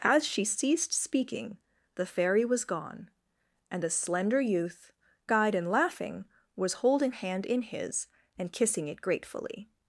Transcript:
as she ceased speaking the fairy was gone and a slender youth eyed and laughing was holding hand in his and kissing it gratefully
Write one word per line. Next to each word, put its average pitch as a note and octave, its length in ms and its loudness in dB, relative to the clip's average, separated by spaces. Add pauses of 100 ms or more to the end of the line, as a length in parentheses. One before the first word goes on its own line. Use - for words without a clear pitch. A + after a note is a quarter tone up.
as D4 240 4
she - 200 -2
ceased - 480 0
speaking - 640 -2 (380)
the F#3 100 -2
fairy F#3 400 2
was A#3+ 200 0
gone - 440 -6 (600)
and F3+ 140 -4
a E3 60 -2
slender G3 520 2
youth F3 520 0 (380)
eyed G#3+ 240 4
and F3 140 0
laughing A3 560 0 (300)
was F#3 200 -2
holding C4+ 380 4
hand F#3 340 -4
in B3 160 0
his - 460 -6 (300)
and F3 140 -6
kissing F#3 360 0
it - 140 -10
gratefully - 680 -4 (180)